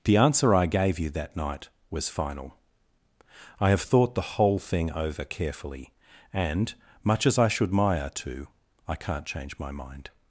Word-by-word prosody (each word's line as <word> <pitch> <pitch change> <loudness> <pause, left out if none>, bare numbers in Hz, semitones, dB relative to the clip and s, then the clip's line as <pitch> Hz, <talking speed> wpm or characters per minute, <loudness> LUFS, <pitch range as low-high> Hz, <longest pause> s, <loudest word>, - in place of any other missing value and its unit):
The 105 -2 +6
answer 135 -3 +6
I 90 -1 +5
gave 95 0 +1
you 80 -3 -4
that - - -7
night 75 -2 -6 0.2
was - - -2
final. 70 -2 -7 1.0
I 95 - +4
have 100 - +4
thought 125 -1 +4
the - - -4
whole 100 -2 +4
thing 85 -4 -2
over 80 -2 -4
carefully, 65 -1 -8 0.4
and, 95 +3 -1 0.3
much 110 +5 +3
as 135 - +4
I 120 -2 +6
should 110 -3 0
maya 95 -8 +2
to, 70 +3 -8 0.4
I - - -3
can't - - -6
change 70 +1 -8
my 70 - -8
mind." 70 -1 -13
90 Hz, 170 wpm, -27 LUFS, 70-105 Hz, 1.0 s, The